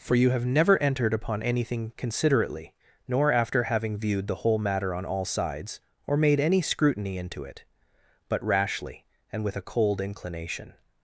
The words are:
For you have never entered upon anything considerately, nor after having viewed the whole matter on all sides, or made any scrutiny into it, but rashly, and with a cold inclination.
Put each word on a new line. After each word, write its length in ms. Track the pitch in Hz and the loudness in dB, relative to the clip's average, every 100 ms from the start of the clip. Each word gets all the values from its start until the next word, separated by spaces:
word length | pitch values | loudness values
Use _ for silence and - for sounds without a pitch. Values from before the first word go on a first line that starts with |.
For 140 | - | 2
you 160 | 123 127 | 4 4
have 160 | 123 123 | 2 2
never 320 | 139 180 196 | 2 4 4
entered 340 | 143 135 113 | 4 2 0
upon 300 | 110 - 107 | 0 -2 -2
anything 500 | 120 123 120 120 113 - | 0 -2 -2 -4 -6 -6
considerately, 760 | 120 - 156 131 80 76 - _ _ _ - | -6 0 4 4 2 -4 -10 _ _ _ -2
nor 280 | 127 147 | 2 4
after 300 | 123 113 131 | 2 2 0
having 340 | 117 113 110 107 | 0 -2 -2 -2
viewed 300 | 110 98 101 | 0 0 -2
the 200 | 92 117 | 0 0
whole 100 | 110 | 2
matter 360 | 104 98 95 | 0 0 -2
on 100 | 90 | -4
all 220 | 87 95 92 | -4 -4 -4
sides, 560 | - 82 73 101 - _ _ - | -2 -4 -4 -10 -14 _ _ -2
or 100 | 147 | 2
made 240 | 151 143 | 4 4
any 220 | 151 190 | 4 2
scrutiny 560 | - - 147 104 101 92 | 0 2 2 2 -4 -6
into 260 | 90 - | -6 -8
it, 220 | 67 - _ _ _ _ _ _ _ | -12 -14 _ _ _ _ _ _ _
but 120 | 104 | -2
rashly, 640 | 107 98 101 - 69 - _ _ _ | 2 0 0 -4 -10 -12 _ _ _
and 140 | 110 | -4
with 140 | 104 101 | -4 -4
a 100 | - | -4
cold 320 | 120 107 98 | 0 2 0
inclination. 720 | 98 101 90 85 82 - 78 - _ _ | -4 -6 -8 -8 -8 -10 -12 -20 _ _